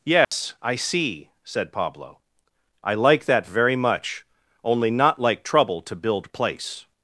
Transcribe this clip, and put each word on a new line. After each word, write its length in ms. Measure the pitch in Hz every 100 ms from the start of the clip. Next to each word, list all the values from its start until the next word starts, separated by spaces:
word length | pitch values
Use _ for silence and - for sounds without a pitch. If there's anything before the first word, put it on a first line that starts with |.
"Yes, 520 | - 170 143 - - -
I 140 | 120 123
see," 520 | - 175 147 78 71 _
said 300 | - 113 90
Pablo. 460 | - 82 73 65 - _ _ _ _ _ _
"I 120 | 101
like 320 | 107 131 151 -
that 200 | 120 87
very 300 | 101 123 127
much; 480 | 123 95 - - _ _ _ _
only 260 | 113 120 113
not 300 | 117 147 143
like 240 | 120 101
trouble 380 | - 156 110 85
to 140 | - 92
build 360 | 113 101 -
place." 540 | - 113 76 - - - _